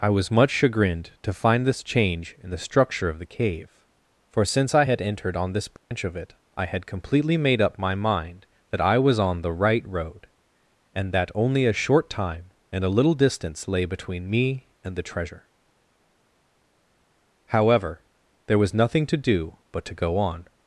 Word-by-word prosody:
I 105 Hz, -, +3 dB
was 100 Hz, -1 st, +1 dB
much 120 Hz, +5 st, +6 dB
chagrined 105 Hz, -, +1 dB
to 105 Hz, -, -2 dB
find 115 Hz, +6 st, +2 dB
this 135 Hz, -2 st, 0 dB
change 90 Hz, -7 st, 0 dB
in 90 Hz, -, -15 dB
the 90 Hz, -2 st, -7 dB
structure 130 Hz, -9 st, +2 dB
of 80 Hz, -, -10 dB
the 90 Hz, -, -12 dB
cave, 90 Hz, -5 st, -5 dB, 0.4 s
for 110 Hz, -2 st, +1 dB
since 135 Hz, -, +1 dB
I 150 Hz, -1 st, +7 dB
had 125 Hz, -4 st, +1 dB
entered 100 Hz, -3 st, -4 dB
on 90 Hz, +2 st, -3 dB
this 105 Hz, 0 st, -3 dB
branch -, -, -10 dB
of -, -, -5 dB
it -, -, -11 dB, 0.2 s
I -, -, -2 dB
had 95 Hz, 0 st, -6 dB
completely 145 Hz, -, 0 dB
made 135 Hz, -6 st, +3 dB
up 100 Hz, -1 st, +1 dB
my 95 Hz, 0 st, -1 dB
mind 95 Hz, -3 st, -2 dB, 0.2 s
that -, -, -4 dB
I 120 Hz, -, +4 dB
was 135 Hz, -3 st, +4 dB
on 90 Hz, -4 st, 0 dB
the 85 Hz, -1 st, -3 dB
right 105 Hz, +7 st, +2 dB
road 85 Hz, -4 st, -8 dB, 0.7 s
and 95 Hz, -1 st, -4 dB
that 90 Hz, -2 st, +1 dB
only 130 Hz, +5 st, +2 dB
a 110 Hz, -, +4 dB
short 145 Hz, +9 st, +2 dB
time 90 Hz, -3 st, -6 dB, 0.2 s
and 95 Hz, 0 st, -4 dB
a 95 Hz, -, +1 dB
little 130 Hz, -, +4 dB
distance 95 Hz, -, 0 dB
lay 90 Hz, -1 st, 0 dB
between 90 Hz, 0 st, -8 dB
me 130 Hz, +3 st, -1 dB
and 95 Hz, -1 st, -9 dB
the 90 Hz, -, -5 dB
treasure. 85 Hz, 0 st, -9 dB, 2.0 s
However 110 Hz, -7 st, +3 dB, 0.4 s
there 105 Hz, -1 st, +3 dB
was 105 Hz, 0 st, +2 dB
nothing 120 Hz, +7 st, +3 dB
to 165 Hz, -, +1 dB
do 110 Hz, -, -1 dB
but -, -, -6 dB
to -, -, -11 dB
go 85 Hz, -1 st, -2 dB
on. 90 Hz, -3 st, -2 dB
100 Hz, 185 wpm, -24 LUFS, 90-120 Hz, 2.0 s, I